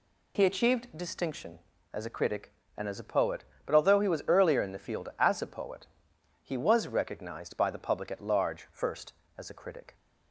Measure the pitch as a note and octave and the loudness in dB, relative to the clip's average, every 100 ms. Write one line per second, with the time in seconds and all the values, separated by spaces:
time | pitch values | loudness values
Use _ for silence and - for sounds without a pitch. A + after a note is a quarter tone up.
0 | _ _ _ - F#3+ - A#3+ B3+ - D#3+ | _ _ _ 2 2 4 2 2 -4 -10
1 | F3 - E3 - - F#2 _ _ _ G#2+ | -8 -4 -4 -4 -14 -16 _ _ _ -6
2 | A2+ - C3 G#2+ - _ _ - G#2 G2+ | -6 -2 -2 -2 -8 _ _ -8 -6 -6
3 | - D3 A2 F2 - _ - D3+ D#3+ G3+ | -2 0 0 -2 -8 _ 2 4 6 4
4 | G#3 D#3 D3 F3+ F3+ C3 G2 F#2+ - G#2 | 4 0 2 4 6 4 0 -4 -6 -6
5 | F2+ - D3 G3+ - - C#2 - - _ | -6 2 2 2 -6 -8 -10 -10 -16 _
6 | _ _ _ _ _ C3 D3 A#3 E3 A2 | _ _ _ _ _ -2 2 2 2 -2
7 | F#2 F#2+ F2+ D#2+ F2 - G2 F#2 - F#2+ | -2 -6 -8 -10 -10 0 0 0 -4 -4
8 | F#2+ F#2+ G#2 G2+ F2 E2 - - A2 E2 | -2 -6 0 2 2 -2 -14 -4 -4 -4
9 | - _ _ - F#2+ - - - - _ | -14 _ _ -16 -14 -12 -12 -12 -18 _
10 | _ _ _ | _ _ _